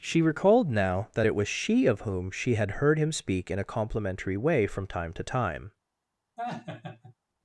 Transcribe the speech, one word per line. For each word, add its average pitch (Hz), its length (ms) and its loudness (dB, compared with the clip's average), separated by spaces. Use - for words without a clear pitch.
She 165 200 2
recalled 190 480 4
now 95 420 2
that 110 140 2
it 101 100 4
was 101 100 2
she 220 400 0
of 110 140 2
whom 92 320 -4
she - 220 0
had 104 260 -2
heard 151 180 4
him 156 140 0
speak - 380 -2
in 92 80 -2
a 98 100 -4
complimentary 101 720 -4
way 123 280 2
from 95 200 -6
time 85 260 -6
to - 120 -10
time. 92 480 -4